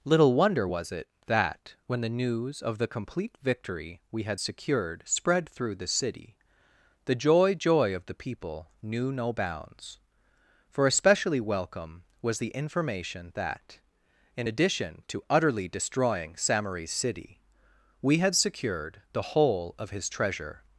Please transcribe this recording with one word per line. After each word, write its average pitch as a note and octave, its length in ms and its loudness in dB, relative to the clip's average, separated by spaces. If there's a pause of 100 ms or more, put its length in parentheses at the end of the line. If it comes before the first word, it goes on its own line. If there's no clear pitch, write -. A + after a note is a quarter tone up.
Little D3 300 8
wonder D#3 340 4
was F2 280 -4
it E2+ 140 -8 (180)
that G#2+ 480 0 (120)
when B2 140 -2
the A2+ 100 -2
news A#2+ 520 -2
of A2+ 160 -2
the A#2 100 0
complete E3+ 540 -6
victory F2 580 -4 (120)
we A2 120 -4
had G#2 160 -4
secured G2+ 680 -4
spread F3 440 -2
through A2+ 260 -4
the F#2 120 -8
city - 480 -6 (720)
the C3 100 4
joy E3 380 6
joy D#3+ 400 4
of F2+ 120 -6
the - 80 -10
people D#2+ 540 -8 (160)
knew A#2 300 -2
no A#2+ 180 -2
bounds, F2+ 680 -6 (720)
for C#3 180 2
especially F3+ 520 4
welcome F2+ 640 -4 (180)
was A2+ 180 0
the A#2 100 -4
information A#2+ 840 -4
that, - 460 -6 (560)
in A#2 140 -2
addition A2 600 -2
to - 220 -6
utterly C3 400 2
destroying F#2 640 -2
Samory's G2 560 -2
city - 500 -6 (600)
we C#3+ 180 4
had F#3 160 4
secured F2+ 680 -2 (120)
the A2 100 -2
whole G2+ 560 2
of A2 120 -8
his G2+ 180 -8
treasure. D#2+ 560 -4 (140)